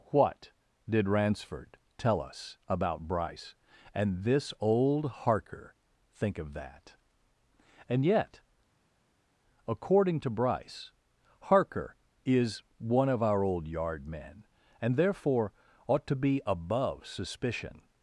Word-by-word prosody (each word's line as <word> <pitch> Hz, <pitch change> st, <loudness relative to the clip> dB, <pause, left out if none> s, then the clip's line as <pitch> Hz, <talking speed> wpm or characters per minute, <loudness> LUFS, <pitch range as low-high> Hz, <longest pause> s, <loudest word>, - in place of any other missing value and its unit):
What -, -, +3 dB, 0.4 s
did 110 Hz, -2 st, +3 dB
Ransford 105 Hz, 0 st, -1 dB, 0.2 s
tell -, -, +2 dB
us -, -, -12 dB
about 80 Hz, 0 st, -2 dB
Bryce 85 Hz, -1 st, -5 dB, 0.4 s
and 100 Hz, -2 st, -1 dB
this 135 Hz, +5 st, +2 dB
old 130 Hz, +8 st, +3 dB
Harker 115 Hz, -7 st, -2 dB, 0.4 s
think 105 Hz, -, -3 dB
of 75 Hz, -4 st, -9 dB
that! 70 Hz, -3 st, -14 dB, 0.9 s
And 125 Hz, +3 st, +2 dB
yet, 210 Hz, +5 st, +2 dB, 1.3 s
according 185 Hz, -4 st, +3 dB
to -, -, -3 dB
Bryce, 120 Hz, +3 st, -2 dB, 0.5 s
Harker -, -, +3 dB, 0.3 s
is 120 Hz, -5 st, +2 dB
one 125 Hz, +4 st, +3 dB
of 125 Hz, -4 st, +1 dB
our 105 Hz, -3 st, +3 dB
old 90 Hz, -5 st, -1 dB
Yard 80 Hz, -3 st, -5 dB
men! 80 Hz, -2 st, -13 dB, 0.4 s
and 120 Hz, +3 st, +1 dB
therefore 145 Hz, -, +2 dB, 0.3 s
ought -, -, +2 dB
to 145 Hz, -, +1 dB
be 135 Hz, 0 st, +1 dB
above 85 Hz, -3 st, -2 dB
suspicion." -, -, -6 dB
110 Hz, 115 wpm, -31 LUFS, 90-135 Hz, 1.3 s, What